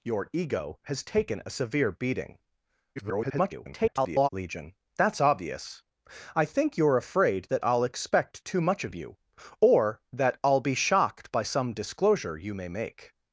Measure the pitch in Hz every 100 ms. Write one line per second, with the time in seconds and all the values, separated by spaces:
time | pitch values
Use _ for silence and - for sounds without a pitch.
0 | 120 107 92 165 165 101 73 - - 143
1 | - 214 214 104 - - 120 147 120 87
2 | 127 110 - - _ _ _ _ _ -
3 | 101 98 131 143 190 - 139 - 226 -
4 | 131 - 139 95 90 101 78 _ _ -
5 | 202 - 143 98 80 64 - - _ _
6 | _ - - 165 156 - 302 - 151 127
7 | - 185 165 95 - 131 117 120 120 -
8 | - 185 - - - 185 165 196 104 87
9 | 62 - _ - - - 226 190 107 113
10 | _ 123 131 - 139 135 139 131 - 196
11 | 123 - - 120 107 143 127 107 101 -
12 | 202 208 90 80 101 98 90 87 113 -
13 | - _ _